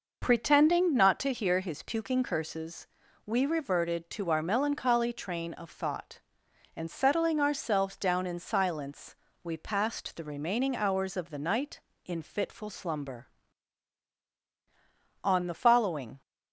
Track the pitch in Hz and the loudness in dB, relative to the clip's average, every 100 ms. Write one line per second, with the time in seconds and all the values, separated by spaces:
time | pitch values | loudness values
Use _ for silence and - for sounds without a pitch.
0 | _ _ - 233 - 294 311 349 359 262 | _ _ 2 2 6 6 8 6 4 6
1 | 196 165 277 247 190 180 185 147 - 226 | 4 4 -2 -2 2 2 0 -8 -4 -6
2 | - 254 247 165 156 160 160 - - _ | 0 -2 0 -2 -2 -6 -8 -10 -20 _
3 | _ _ - 233 277 320 269 180 170 170 | _ _ -2 0 2 0 0 0 0 -2
4 | - - 175 156 160 226 285 285 254 240 | -4 -4 0 0 2 0 0 0 2 2
5 | 240 240 - 170 165 - 170 - 156 139 | 0 -4 -6 -6 -6 -8 -14 -6 -4 -4
6 | - - _ _ _ _ _ - 165 - | -10 -20 _ _ _ _ _ -8 -8 2
7 | 269 320 330 302 294 285 - 196 190 - | 2 4 0 2 0 -2 0 0 0 -2
8 | 190 180 185 175 - 202 185 156 143 143 | -2 0 -2 -6 -2 0 0 -2 -6 -10
9 | - - _ _ 170 160 - 202 214 - | -20 -20 _ _ -8 -6 -4 -2 -2 -4
10 | - - 151 143 156 220 269 262 202 190 | -10 -10 -8 -6 -2 -2 -2 0 0 0
11 | 190 185 160 147 156 220 285 - _ _ | -2 -4 -6 -6 -2 -2 -2 -12 _ _
12 | - 170 - - 196 - 214 - 180 151 | -6 -6 -4 -4 -4 -6 -12 -8 -6 -4
13 | 139 123 120 _ _ _ _ _ _ _ | -6 -10 -14 _ _ _ _ _ _ _
14 | _ _ _ _ _ _ _ _ _ _ | _ _ _ _ _ _ _ _ _ _
15 | _ _ 190 185 175 170 233 240 214 156 | _ _ 0 0 0 4 6 6 4 -2
16 | 117 135 _ _ _ | -8 -14 _ _ _